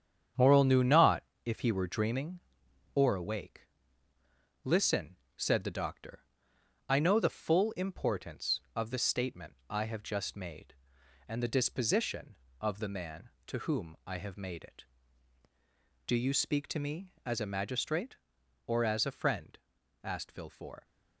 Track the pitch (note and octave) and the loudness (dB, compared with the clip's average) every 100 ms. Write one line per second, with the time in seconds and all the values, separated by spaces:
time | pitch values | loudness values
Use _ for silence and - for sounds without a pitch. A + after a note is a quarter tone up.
0 | _ _ _ - C3 C#3 C3+ C3 B2+ D#3 | _ _ _ 4 8 8 8 4 6 8
1 | C3+ E2+ _ _ - A2+ A#2+ F#2+ F#2 - | 8 4 _ _ -6 -2 0 0 -2 0
2 | G#2+ B2+ D3+ F3+ _ _ _ _ _ C#3+ | 0 -2 -6 -10 _ _ _ _ _ 2
3 | C#3 F#2+ F2 G#2+ - - _ _ _ _ | 4 2 -2 -4 -6 -18 _ _ _ _
4 | _ _ _ _ _ _ C3 F3+ - B2 | _ _ _ _ _ _ 0 0 2 -2
5 | E2 F#2 _ - - A2+ F#2+ F#2+ E2 - | -4 -18 _ -10 0 0 0 -2 -4 -4
6 | - - _ _ _ _ _ _ - C#3 | -16 -16 _ _ _ _ _ _ -2 0
7 | D#3+ A3 F3+ - - E3+ G#3+ F3 F#3+ - | 4 4 2 -2 2 4 4 -2 -6 -2
8 | B2+ G2+ - D#2 - - _ - A2+ B2 | -2 -2 -6 -10 -4 -4 _ -6 -4 -2
9 | - - B2+ F2+ E2+ - _ G#2 A2 A2 | -2 0 -2 -4 -14 -16 _ -4 -2 -4
10 | - G2+ - G#2 F2+ D#2+ - - _ _ | -4 -4 -4 -6 -8 -10 -16 -20 _ _
11 | - - - A#2 A#2+ C3 A#2+ - A2 G#3 | -20 -20 -8 -2 2 2 0 -2 0 0
12 | - E2 D2 - _ - A2 G2+ G#2 G2 | 0 -8 -12 -20 _ -4 -4 -2 -4 -4
13 | E2 D#2 - _ - A#2+ - C#3 E2+ D#2+ | -6 -10 -16 _ -8 -6 -2 -2 -4 -12
14 | - F#2 G2+ F#2+ F#2+ E2+ - - - _ | -8 -6 -6 -6 -8 -8 -12 -20 -20 _
15 | _ _ _ _ _ _ _ _ _ _ | _ _ _ _ _ _ _ _ _ _
16 | - A#2+ B2+ C#3 - C#3+ - D3+ C#3+ D#3 | -2 0 2 -2 0 -2 -2 -6 -4 -6
17 | F#3+ _ B2+ A2 G2+ G2 G#2 B2+ - D#3 | -10 _ -6 -4 -2 -2 -2 -4 -2 -4
18 | B3+ - _ _ _ _ - A#2 A2+ A2 | -4 -14 _ _ _ _ -2 0 2 0
19 | C#3 - D3 G2+ D2+ - _ _ _ _ | -2 -2 -2 -2 -8 -20 _ _ _ _
20 | G#2+ F2+ - - D#2+ - D2+ - _ _ | -6 -6 -8 -10 -12 -10 -12 -12 _ _
21 | _ _ | _ _